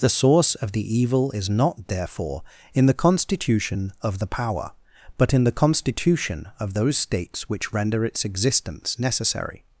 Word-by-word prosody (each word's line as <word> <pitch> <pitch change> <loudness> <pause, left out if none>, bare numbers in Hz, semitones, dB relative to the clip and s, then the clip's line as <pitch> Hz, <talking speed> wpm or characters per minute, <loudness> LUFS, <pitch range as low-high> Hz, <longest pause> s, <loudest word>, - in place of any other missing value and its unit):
The 130 - +3
source 135 - +7
of 110 - -8
the 110 +2 -3
evil 130 +2 0
is 100 -5 -4
not, 115 - -1
therefore, 85 -6 -7 0.3
in 130 0 +4
the 135 - +1
constitution 115 - 0
of 110 -4 -5
the 110 - -5
power, 110 +2 -6 0.4
but 130 - +1
in 130 -2 +3
the 120 - +2
constitution 145 - 0
of 105 -3 -7
those 130 +7 +3
States 90 -2 0
which - - -6
render 110 +1 -2
its 115 - 0
existence 105 +3 0
necessary. 120 -2 0
115 Hz, 160 wpm, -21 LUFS, 105-130 Hz, 0.4 s, source